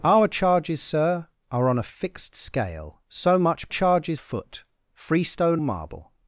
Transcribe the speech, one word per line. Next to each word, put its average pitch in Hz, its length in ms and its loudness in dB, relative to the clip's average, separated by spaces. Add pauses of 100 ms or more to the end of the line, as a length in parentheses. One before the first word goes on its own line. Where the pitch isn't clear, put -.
Our 208 240 6
charges, 175 540 0
sir, 165 460 -2 (240)
are 127 180 2
on 123 80 2
a 117 60 -2
fixed - 500 -8
scale, 82 720 -6
so 180 300 2
much 170 320 0
charges 175 540 0
foot, - 480 -10 (320)
freestone 170 680 0
marble. 90 540 -8 (160)